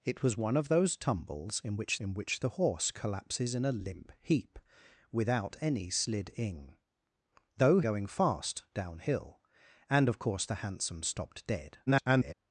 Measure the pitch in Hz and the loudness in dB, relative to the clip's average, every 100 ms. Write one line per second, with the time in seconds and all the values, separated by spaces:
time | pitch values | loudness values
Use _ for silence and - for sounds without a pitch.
0 | - 127 131 104 110 135 143 160 185 - | -4 0 0 0 2 0 4 2 2 0
1 | - 98 76 73 90 - 107 101 104 - | -2 -2 -4 -8 -6 -8 -4 -4 -4 -4
2 | 98 98 101 - 127 - 175 85 - - | -2 -4 -4 -2 -2 2 0 2 -4 -4
3 | 110 98 - - 120 123 135 117 95 87 | -4 -4 -6 -4 -4 0 -2 -2 -6 -10
4 | - - - 147 - - _ - - _ | -16 -20 0 0 0 -20 _ -20 -20 _
5 | _ 113 110 123 98 - 156 123 90 - | _ 0 2 0 -2 -4 -2 0 -2 -2
6 | - 104 95 - 110 80 67 - _ _ | 0 -2 -4 -4 -4 -4 -12 -20 _ _
7 | _ _ _ _ _ - 131 190 123 104 | _ _ _ _ _ 4 6 8 4 0
8 | 98 - 180 95 - - _ - 90 82 | -2 2 2 2 -4 -8 _ -6 -6 -4
9 | - 127 - - _ _ - _ _ 139 | -2 -2 -2 -20 _ _ -20 _ _ 4
10 | 131 113 117 98 - 104 104 92 - 85 | 4 2 -2 -2 -4 -4 -4 -6 -6 -4
11 | - - 87 - - 98 - - - 135 | -6 -6 -8 -8 -4 -4 -6 -6 2 2
12 | - 131 - - _ | 4 4 2 -6 _